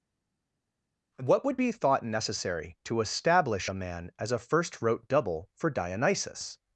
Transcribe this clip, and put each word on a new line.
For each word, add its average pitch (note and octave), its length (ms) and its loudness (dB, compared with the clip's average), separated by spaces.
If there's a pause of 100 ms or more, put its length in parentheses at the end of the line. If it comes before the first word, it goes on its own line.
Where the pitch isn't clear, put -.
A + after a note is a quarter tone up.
(1160)
What E3 280 4
would C4 140 0
be B3+ 160 2
thought C3+ 320 2
necessary G2+ 800 -4
to A2+ 160 0
establish C3 680 2
a G2 80 -4
man F2+ 460 -6
as A2 140 -2
a A#2 60 -2
first - 420 -2
wrote A2+ 260 0
double G2 480 0
for E3 160 -2
Dionysus? G#2 880 -4 (160)